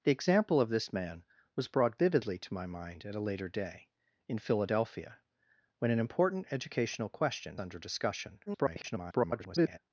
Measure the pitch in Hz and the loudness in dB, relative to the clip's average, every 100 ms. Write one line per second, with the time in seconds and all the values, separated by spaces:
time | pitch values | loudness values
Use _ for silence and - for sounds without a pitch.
0 | - 139 - 190 214 156 113 113 - 98 | 2 2 4 4 6 4 4 2 0 -4
1 | 87 85 _ _ _ - 131 135 120 - | -4 -8 _ _ _ -6 0 2 2 4
2 | 180 160 110 92 - 95 90 87 87 87 | 4 4 2 -6 -6 -6 -6 -6 -8 -10
3 | 104 104 104 98 92 104 92 85 _ _ | -8 -4 -2 -2 -4 -4 -6 -8 _ _
4 | _ _ - 110 - 107 101 110 113 - | _ _ -6 -6 0 0 2 2 0 -6
5 | 82 - _ _ _ _ _ _ 120 117 | -12 -18 _ _ _ _ _ _ 2 2
6 | 110 - 185 190 185 135 - - 117 - | 2 2 2 2 -4 -6 -4 -2 -2 -2
7 | 107 - 151 - - 78 90 87 - - | -6 -2 -2 -2 -10 -8 -8 -10 -10 -4
8 | 110 - 107 104 - 104 143 82 - 104 | -4 -4 -12 -12 -10 -2 -2 -2 -8 -6
9 | 87 127 90 - 95 107 165 - _ | -2 0 0 2 0 4 2 0 _